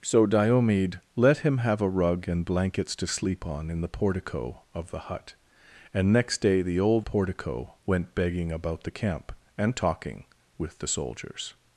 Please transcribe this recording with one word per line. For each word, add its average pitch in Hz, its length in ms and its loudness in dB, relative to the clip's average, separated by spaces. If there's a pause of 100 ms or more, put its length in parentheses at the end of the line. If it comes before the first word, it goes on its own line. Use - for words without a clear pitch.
So 113 220 6
Diomede 104 720 4 (160)
let 135 240 4
him 139 200 0
have 113 200 0
a 101 100 2
rug 90 380 0
and 87 160 -2
blankets 92 540 -2
to 90 100 -4
sleep - 380 -4
on 80 240 -6
in 82 120 -4
the 87 60 -2
portico 90 760 -4 (100)
of 85 160 -8
the - 100 -10
hut, - 360 -10 (580)
and 98 180 4
next 120 280 2
day 95 240 4
the 87 160 0
old 107 260 4
portico 90 760 -4 (100)
went 90 280 0
begging 87 380 -2
about 82 300 -6
the - 80 -8
camp - 420 -4 (240)
and 107 180 0
talking 78 520 -4 (320)
with 78 200 -6
the - 80 -8
soldiers. - 680 -8 (220)